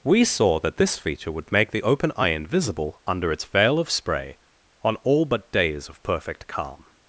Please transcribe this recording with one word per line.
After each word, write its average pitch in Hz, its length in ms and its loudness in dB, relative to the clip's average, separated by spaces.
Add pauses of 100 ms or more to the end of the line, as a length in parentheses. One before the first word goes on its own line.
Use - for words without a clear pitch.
We 214 220 6
saw 90 360 2
that 80 160 -4
this 190 200 2
feature - 360 -6
would 80 200 -8
make 104 200 2
the 107 100 -4
open 143 340 0
eye 98 140 2
invisible 80 760 -4
under 87 260 0
its - 120 -4
veil 113 340 2
of 165 120 -4
spray 67 480 -4 (440)
on 110 220 0
all 151 220 2
but 123 260 -4
days 80 380 0
of - 120 -20
perfect - 460 -6
calm. - 380 -10 (220)